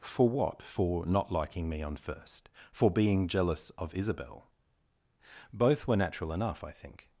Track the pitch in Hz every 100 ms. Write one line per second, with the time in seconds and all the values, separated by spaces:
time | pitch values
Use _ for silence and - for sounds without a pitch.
0 | - - 120 135 82 - - - 90 87
1 | 85 98 - 87 76 90 82 78 76 76
2 | - - - - - - - - 113 92
3 | 107 98 90 95 87 80 - - 85 92
4 | 104 - 62 53 - _ _ _ _ _
5 | _ _ - - - 101 120 147 - 104
6 | 90 - 80 82 110 82 - - 69 67
7 | _ _